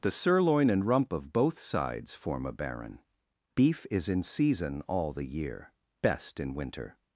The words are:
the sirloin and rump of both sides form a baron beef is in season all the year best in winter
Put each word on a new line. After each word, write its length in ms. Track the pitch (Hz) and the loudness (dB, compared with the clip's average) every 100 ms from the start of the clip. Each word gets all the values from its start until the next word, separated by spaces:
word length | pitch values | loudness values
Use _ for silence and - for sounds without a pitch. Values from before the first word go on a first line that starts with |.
the 100 | 101 | -2
sirloin 600 | - 175 185 175 147 139 | 0 2 4 6 6 6
and 120 | 98 | 4
rump 300 | 101 131 131 | 4 2 2
of 180 | 82 71 | -4 -2
both 280 | 113 147 - | 2 2 0
sides 560 | - 82 67 58 60 | -4 -2 -2 -4 -10
form 320 | - 85 67 65 | -8 -4 -4 -4
a 40 | |
baron 500 | 58 69 58 58 50 _ _ _ _ _ | -4 -6 -6 -10 -14 _ _ _ _ _
beef 320 | - 139 160 - | 4 4 2 -2
is 180 | 98 90 | -2 0
in 140 | 92 | 0
season 580 | 85 - 151 101 78 69 - | -2 0 2 2 -2 -4 -4
all 260 | 92 80 | -2 -2
the 120 | 69 | -4
year 480 | 69 76 71 50 - _ _ _ | -6 -4 -4 -6 -14 _ _ _
best 380 | 113 71 - - | 0 0 -8 -8
in 160 | 69 | -6
winter 420 | 69 67 - 52 - _ | -4 -6 -8 -12 -14 _